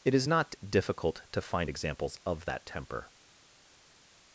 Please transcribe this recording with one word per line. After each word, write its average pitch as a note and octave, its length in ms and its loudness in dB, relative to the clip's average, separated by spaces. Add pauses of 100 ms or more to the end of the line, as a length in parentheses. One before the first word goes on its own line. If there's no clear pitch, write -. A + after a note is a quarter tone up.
It C3+ 120 6
is C3 120 4
not D#3 300 2 (120)
difficult F#2 560 2 (100)
to F#2+ 80 0
find F2 280 -2
examples D2 580 -4
of E2 200 -4
that - 220 -6
temper. - 460 -10 (1200)